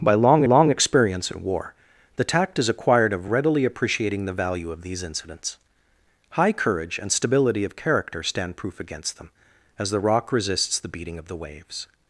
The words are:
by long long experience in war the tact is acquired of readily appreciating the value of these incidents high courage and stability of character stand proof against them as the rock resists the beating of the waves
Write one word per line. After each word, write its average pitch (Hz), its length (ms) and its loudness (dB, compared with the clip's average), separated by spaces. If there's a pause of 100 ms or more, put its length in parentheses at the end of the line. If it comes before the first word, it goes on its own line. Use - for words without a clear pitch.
by 104 120 6
long 127 280 6
long 135 280 6
experience 107 600 2
in 90 120 -10
war 92 320 -4 (420)
the - 80 0
tact 175 340 0
is 113 100 0
acquired 113 440 4
of 95 180 -6
readily 143 340 2
appreciating 104 640 -2
the 92 80 -4
value 90 380 -4
of 82 100 -10
these 90 220 -8
incidents 80 540 -10 (720)
high 185 220 2
courage 87 460 -2
and 101 140 -6
stability 117 520 2
of 95 120 -6
character 107 480 -2
stand 90 340 -6
proof - 220 -10
against 78 380 -10
them - 120 -18 (480)
as 101 140 -4
the 104 80 0
rock 107 320 2
resists 98 480 -2
the - 80 -12
beating 82 320 -10
of 80 80 -18
the 90 80 -10
waves 78 500 -12 (240)